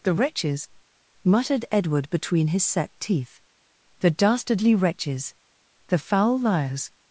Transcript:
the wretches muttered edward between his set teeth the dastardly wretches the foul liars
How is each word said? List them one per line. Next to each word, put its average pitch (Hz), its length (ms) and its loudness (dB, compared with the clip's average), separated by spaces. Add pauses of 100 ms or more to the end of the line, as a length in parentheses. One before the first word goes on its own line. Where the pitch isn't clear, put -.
the 180 120 2
wretches 160 560 -2 (540)
muttered 233 480 2
edward 151 380 0
between 160 380 0
his 185 140 0
set - 380 -2
teeth 143 400 -4 (600)
the 180 100 4
dastardly 220 640 2
wretches 160 600 -2 (520)
the 175 120 0
foul 214 400 0
liars 151 520 -2 (200)